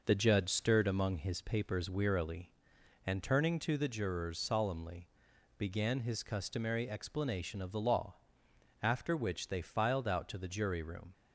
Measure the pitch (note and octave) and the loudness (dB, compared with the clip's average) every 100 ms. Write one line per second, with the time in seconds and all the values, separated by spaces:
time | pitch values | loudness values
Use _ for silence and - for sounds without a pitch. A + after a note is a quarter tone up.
0 | - G2+ A2 G#2 F2+ - - A2 G2 F#2+ | 2 4 6 6 4 -2 4 4 4 2
1 | F#2+ F2+ G2 F2 - G#2+ G2+ F#2 F2 F#2 | 0 0 -4 -4 -2 -2 0 -2 -2 0
2 | G#2 F#2+ D#2+ E2+ F2+ _ _ - - _ | 2 2 0 -6 -12 _ _ -20 -20 _
3 | - F#2+ - C3+ D#3+ E3+ - D3 C#3 A2 | -4 -4 2 2 4 0 -2 -2 -2 -2
4 | G2+ F2 E2+ E2+ - A2 G#2 E2 E2 F2+ | -2 -2 -2 -4 -2 0 0 -2 -6 -10
5 | F2 _ _ - _ _ G#2 G#2+ G#2+ C3 | -16 _ _ -20 _ _ -2 0 0 0
6 | A#2 A2 - G#2 - B2 A2+ A2+ A#2+ - | -2 -4 -4 -6 -4 -4 -2 -2 -2 -6
7 | - D3+ C#3+ F#2+ E2+ G2+ F#2 G#2+ A2+ G#2 | -6 -4 -2 -2 -4 -6 -4 0 2 2
8 | - - _ _ _ _ - _ A2 B2 | 0 -14 _ _ _ _ -20 _ 0 0
9 | - E3 A2 F2 - F#2 - - A2 C3+ | 0 0 0 -2 -4 -4 -2 0 2 2
10 | A2+ F2+ - F#2+ F2+ F#2 G#2 F2 D#2+ F2 | 0 -2 -2 -8 -6 -2 -2 -2 -4 -10
11 | E2+ - _ | -12 -20 _